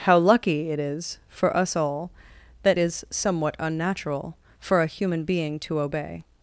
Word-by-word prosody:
How 180 -2 +9
lucky 170 -5 +4
it 150 - -3
is 150 +3 -5
for 185 - +1
us 180 0 +2
all 155 +1 -1 0.5
that 190 -3 +5
is 170 -1 0
somewhat 165 -7 0
unnatural 160 -2 -3 0.2
for 185 -2 +3
a 165 - +4
human 170 -1 -2
being 155 -3 -2
to 155 +1 -3
obey! 145 - -4
160 Hz, 160 wpm, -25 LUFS, 150-180 Hz, 0.5 s, How